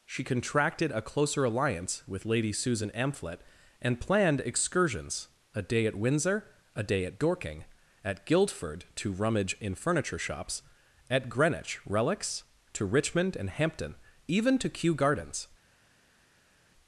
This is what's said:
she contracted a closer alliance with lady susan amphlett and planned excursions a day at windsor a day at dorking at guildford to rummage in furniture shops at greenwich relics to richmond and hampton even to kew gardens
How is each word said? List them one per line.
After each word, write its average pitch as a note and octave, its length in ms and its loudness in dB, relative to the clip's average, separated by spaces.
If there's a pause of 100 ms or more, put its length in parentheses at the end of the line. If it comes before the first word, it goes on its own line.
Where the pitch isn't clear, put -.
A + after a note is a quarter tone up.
she - 180 -6
contracted D3 680 0
a A2 100 -2
closer C#3+ 420 0
alliance A#2 640 -2
with G2 180 -6
lady A2 280 2
susan G#2+ 380 -2
amphlett A2+ 480 -4 (420)
and A#2+ 200 0
planned F3+ 400 4
excursions A2 840 -2 (260)
a G#2+ 80 -2
day A2+ 240 2
at G#2+ 100 0
windsor D3+ 520 0 (280)
a A2+ 80 -4
day G2 220 2
at F2+ 140 -10
dorking C#3 460 -2 (380)
at G2 220 -6
guildford D3 600 0 (100)
to G#2 180 -4
rummage G2+ 460 0
in G2 160 -4
furniture D#3+ 440 0
shops - 440 -6 (460)
at B2+ 200 0
greenwich A#2 560 0
relics A#2+ 600 0 (280)
to - 120 -2
richmond D#3+ 500 2
and F#2+ 160 -4
hampton C#3 440 -2 (320)
even A3+ 300 4
to F3 120 0
kew E3 260 2
gardens C3 540 0 (1400)